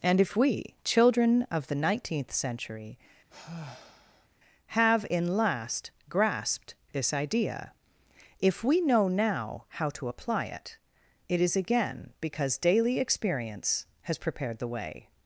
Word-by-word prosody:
And 180 +1 +4
if 195 0 +3
we, 255 +6 +1
children 240 0 +5
of 160 -5 -2
the 145 - -3
nineteenth 155 - -1
century, 110 -4 -5 1.7
have 225 -1 +4
in 175 +1 0
last 170 - -1 0.2
grasped - - 0 0.2
this 135 -1 0
idea, 150 +12 -2 0.7
if 190 +1 +2
we 290 +9 +4
know 235 - +4
now 205 +2 -1
how 155 -2 -3
to 140 -3 -7
apply 120 - -3
it, - - -11 0.5
it 175 -1 0
is 180 +2 +3
again 230 +4 -1
because 145 -4 -1
daily 230 +8 +3
experience 135 - -1 0.2
has - - -4
prepared 115 -5 -5
the 120 - -4
way. 100 - -8
180 Hz, 125 wpm, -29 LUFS, 135-225 Hz, 1.7 s, children